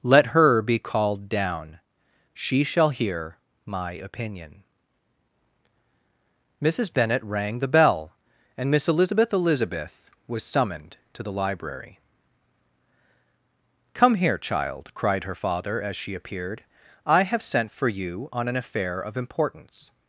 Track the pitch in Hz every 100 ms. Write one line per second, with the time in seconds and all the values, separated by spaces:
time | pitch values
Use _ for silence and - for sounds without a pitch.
0 | 123 139 131 160 156 117 110 117 - 110
1 | 104 101 98 101 95 82 78 85 _ _
2 | _ _ _ - - 131 143 170 156 131
3 | 110 85 80 - _ _ - 95 87 87
4 | 98 - 110 95 78 87 _ _ _ _
5 | _ _ _ _ _ _ _ _ _ _
6 | _ _ _ _ _ _ 151 170 214 135
7 | 113 113 104 104 104 120 131 156 151 85
8 | 78 _ _ _ _ - 131 147 - 156
9 | 185 202 226 190 170 143 101 85 76 _
10 | _ _ - 113 - 143 117 82 76 -
11 | _ - 104 98 98 95 78 67 - 95
12 | _ _ _ _ _ _ _ _ _ _
13 | _ _ _ _ _ _ _ _ _ -
14 | 254 208 175 95 - 82 69 67 - -
15 | 107 98 95 90 98 87 92 113 101 95
16 | - 92 - 95 90 113 _ _ - _
17 | - 165 185 226 - 131 110 - 123 98
18 | 92 90 135 123 120 127 - 113 92 90
19 | - 117 123 - 151 - - - - _